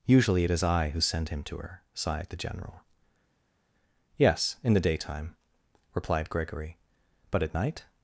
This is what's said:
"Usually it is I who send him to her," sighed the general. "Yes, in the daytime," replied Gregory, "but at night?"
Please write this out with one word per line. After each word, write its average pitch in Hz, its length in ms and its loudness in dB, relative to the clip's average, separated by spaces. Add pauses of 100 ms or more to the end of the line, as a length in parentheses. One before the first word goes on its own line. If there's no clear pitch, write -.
"Usually 110 380 6
it 87 80 2
is 85 140 2
I 85 260 2
who 80 100 -4
send 82 280 -2
him 73 160 -6
to - 140 -10
her," - 240 -14 (120)
sighed 76 360 -6
the - 80 -10
general. - 460 -10 (1300)
"Yes, - 460 2
in 120 100 4
the 98 80 6
daytime," 80 560 -4 (560)
replied 80 380 -2
Gregory, 78 480 -6 (540)
"but 82 100 0
at 80 140 -4
night?" 110 320 -2 (160)